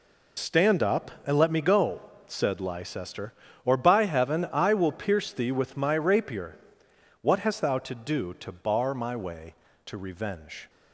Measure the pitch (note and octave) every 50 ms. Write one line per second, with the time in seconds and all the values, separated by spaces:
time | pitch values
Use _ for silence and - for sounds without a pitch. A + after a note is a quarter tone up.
0 | _ _ _ _ _ _ _ - - - - E3 F3+ A3 G#3 D3 A2+ G2+ A2+ D#3+
1 | - - - - - D3 C#3+ C#3+ D#3 D#3+ D#3+ D#3+ C#3+ F3 G3+ G#3 E3 G#2 F2+ -
2 | - - - - - - - - - G#2 G2 F2 F#2+ F2+ F2 F2 F#2+ - - G2+
3 | F2+ - - - G2+ A#2 _ _ - - - - _ B2+ C3 B2+ A#2 F3 F#3+ A3
4 | G#3+ F#3 D#3 C3 B2+ B2+ D3+ E3 F3 - - C#3+ E3 G3+ A3 G3+ F3 D#3 D3 -
5 | - - G3+ G#3 G3 - - - A#2+ A#2+ C3+ C3 C3 - - C#3 C#3 C#3+ D#3 D#3+
6 | D3+ F3 G3 A3+ A3 - B2 G2 F2 E2+ E2 - - - _ _ _ _ _ _
7 | _ _ _ _ - C3+ F3+ G3 - A3 G3+ - - C#3+ C3 C3 - - C3 A#2
8 | A2+ C3+ D3+ C#3+ F#2+ F2 F2 - - - F2+ F2 _ G#2+ G#2 A#2 B2 C3+ C#3 B2+
9 | A#2 A#2+ B2 A#2+ F#2+ F2+ E2+ D#2+ D#2+ E2 - _ _ _ _ _ _ - - G2
10 | F#2+ F#2+ F2+ E2+ A2 G#2 F#2 D#2+ D2+ D2+ - - - _ _ _ _ _